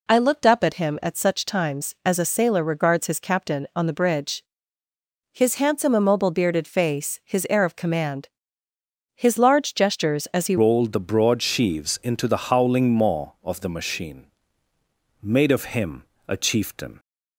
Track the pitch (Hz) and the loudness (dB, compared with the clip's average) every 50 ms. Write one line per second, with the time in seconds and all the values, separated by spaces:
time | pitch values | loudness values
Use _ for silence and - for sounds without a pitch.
0 | _ - 226 240 240 277 302 _ - 226 233 233 - 160 - - 170 151 147 - | _ 4 2 4 4 2 0 _ 4 4 4 4 2 -2 -2 -2 -4 -4 -4 -4
1 | - 170 - - - 196 185 - - - - 190 170 151 139 139 147 - - _ | -6 -6 -6 0 -2 0 0 0 -8 -4 -4 -2 -2 -2 -4 -6 -8 -10 -12 _
2 | _ 185 180 180 170 - - - 226 240 214 180 156 160 156 147 - 170 170 170 | _ -2 0 0 -2 -2 0 0 0 2 2 0 0 -2 -2 2 2 2 2 2
3 | - - 160 - - - 185 185 _ - 151 139 139 - _ - 170 165 151 - | -2 -4 -6 -6 -2 -2 -4 -2 _ -4 -4 -4 -6 -6 _ -2 -2 -2 0 0
4 | 180 180 160 147 143 - - - _ _ _ _ _ _ _ _ _ _ _ _ | 0 0 0 -2 -4 -6 -10 -10 _ _ _ _ _ _ _ _ _ _ _ _
5 | _ _ _ _ _ _ _ - 254 240 - - 277 294 302 294 - 285 240 214 | _ _ _ _ _ _ _ 0 0 0 2 0 0 0 0 0 0 2 2 4
6 | 208 196 202 196 202 185 165 185 180 175 170 170 156 - - 185 175 156 147 143 | 4 4 2 2 2 0 0 0 0 2 0 -2 -4 -2 -2 0 0 0 -2 -4
7 | - - - - _ _ - 190 - - - 208 196 165 - - - 170 165 165 | -6 -8 -10 -12 _ _ -4 -4 -2 0 0 0 0 0 -2 -4 -4 -2 -2 -2
8 | 156 147 139 139 - _ _ _ _ _ _ _ _ _ _ _ _ _ _ _ | -2 -4 -6 -8 -12 _ _ _ _ _ _ _ _ _ _ _ _ _ _ _
9 | _ _ _ _ - 240 220 226 240 254 277 294 285 - - - 196 202 - - | _ _ _ _ 2 2 4 6 4 6 6 4 2 -2 -2 0 0 0 0 -2
10 | - 156 147 147 - - - 147 - - 185 143 110 110 117 120 120 110 104 104 | -2 -2 -2 -2 -6 -4 -4 -4 -2 0 2 4 4 4 4 2 2 0 -2 -4
11 | 90 87 107 110 107 117 120 117 - - - - 123 95 80 76 73 - - - | -4 0 2 2 4 4 2 0 -2 -4 0 0 0 0 0 -4 -6 -8 -8 -6
12 | - 123 120 - - 117 107 95 - - 127 127 123 127 123 127 127 123 117 113 | -4 -6 -4 -2 0 -2 -2 -2 0 0 2 2 2 2 2 2 2 2 2 2
13 | 110 104 85 76 71 - _ _ _ 87 92 - - 90 82 82 - - - - | 2 2 0 -2 -6 -10 _ _ _ -8 -8 -6 -8 -8 -8 -6 -8 -8 -8 -8
14 | 87 78 69 65 - _ _ _ _ _ _ _ _ _ _ _ _ _ _ _ | -10 -12 -14 -18 -20 _ _ _ _ _ _ _ _ _ _ _ _ _ _ _
15 | _ _ _ _ - 101 110 135 151 143 135 117 - - - 120 104 82 69 62 | _ _ _ _ -4 0 2 2 4 4 2 0 0 -4 -4 -4 -4 -4 -8 -12
16 | - _ _ _ _ - 98 - - - - 110 95 - - - 71 60 55 - | -18 _ _ _ _ -8 -6 -4 -4 -2 -2 -2 -2 -4 -8 -12 -14 -14 -14 -20
17 | _ _ _ _ _ _ _ | _ _ _ _ _ _ _